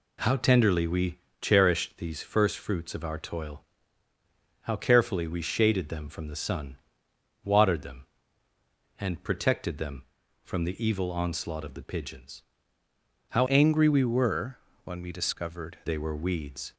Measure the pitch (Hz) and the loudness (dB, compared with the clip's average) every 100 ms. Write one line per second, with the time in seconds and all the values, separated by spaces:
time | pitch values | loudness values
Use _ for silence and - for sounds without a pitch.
0 | _ - 113 131 - 127 110 87 85 90 | _ -4 -2 2 6 6 6 2 2 0
1 | 92 - _ _ - 101 95 87 - _ | 0 -4 _ _ 4 6 8 4 -4 _
2 | 85 76 - 107 104 - - 92 80 82 | -8 -8 -4 0 0 0 -4 -4 -4 -8
3 | 80 80 - 85 76 71 _ _ _ _ | -6 -8 -8 -8 -8 -12 _ _ _ _
4 | _ _ _ _ _ _ - 104 - 123 | _ _ _ _ _ _ -6 -4 6 6
5 | 113 90 82 87 82 - 110 98 78 78 | 6 -2 -2 -4 -4 2 2 2 -2 -8
6 | 76 - 78 73 - 87 69 65 _ _ | -8 -10 -8 -8 -4 -4 -6 -14 _ _
7 | _ _ _ _ 101 104 104 80 71 65 | _ _ _ _ 2 4 4 2 -6 -16
8 | - _ _ _ _ _ _ _ _ _ | -20 _ _ _ _ _ _ _ _ _
9 | 98 87 - 92 - 127 - 73 76 67 | -6 -4 -4 0 2 0 -4 -6 -8 -8
10 | - _ _ _ - 90 85 - 113 95 | -16 _ _ _ -6 -2 -2 -2 -2 0
11 | 90 87 87 85 - 78 76 69 - 87 | -2 -2 -2 -4 -6 -6 -8 -12 -8 -8
12 | 73 65 60 - _ _ _ _ _ _ | -8 -14 -18 -20 _ _ _ _ _ _
13 | _ _ _ 113 127 135 151 156 151 143 | _ _ _ 0 2 4 4 4 4 4
14 | 123 123 120 80 110 127 _ _ - 87 | 2 2 0 0 -4 -10 _ _ -10 -8
15 | 87 87 - - 85 85 82 - - 78 | -8 -6 -6 -6 -8 -8 -12 -8 -6 -4
16 | 78 76 90 87 71 69 - | -4 -2 -2 -2 -6 -12 -14